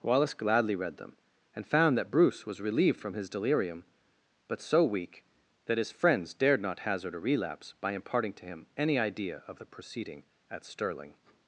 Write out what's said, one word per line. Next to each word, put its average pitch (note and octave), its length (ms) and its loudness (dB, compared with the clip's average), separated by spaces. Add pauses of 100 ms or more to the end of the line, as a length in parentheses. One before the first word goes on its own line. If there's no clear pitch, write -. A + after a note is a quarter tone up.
Wallace C3+ 300 2
gladly A2 420 2
read F2+ 220 -4
them, - 200 -16 (380)
and G#2+ 100 -10
found D3+ 320 4
that G#2 140 -2
Bruce D3 340 4
was G2 160 -8
relieved A#2+ 380 2
from G2+ 140 -8
his G2 160 -6
delirium; G2 560 -2 (600)
but - 140 -6
so E3 220 4
weak, G2+ 420 -2 (400)
that A#2 120 0
his A2+ 140 -2
friends A2+ 420 2
dared C3 280 2
not F#2+ 180 -4
hazard F#2 340 -4
a E2+ 60 -8
relapse F2+ 600 -2
by G2+ 100 -2
imparting G2+ 420 -2
to - 120 -16
him F2 200 -12 (100)
any D3 220 0
idea G2+ 500 -4
of F#2 120 -12
the - 80 -16
proceeding F#2+ 580 -12 (260)
at - 160 -10
Stirling. D2+ 500 -6 (320)